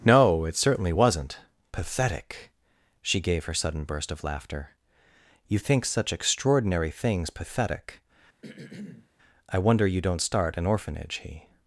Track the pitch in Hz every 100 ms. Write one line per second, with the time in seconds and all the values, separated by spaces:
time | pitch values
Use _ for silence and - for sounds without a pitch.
0 | 113 131 120 82 80 - 139 131 87 85
1 | 120 85 69 - - _ _ - 87 -
2 | 127 85 - - - _ _ _ _ _
3 | - 98 90 85 - 80 80 78 73 76
4 | - 73 76 73 - 76 69 _ _ _
5 | _ _ _ _ _ 104 - 139 - -
6 | - - - - 135 139 107 87 80 -
7 | 123 95 80 - 82 - 104 78 - -
8 | _ _ _ _ - - 143 - - -
9 | _ _ _ _ - 95 101 117 101 92
10 | 92 85 - 107 82 82 87 107 - 76
11 | - - 76 76 - _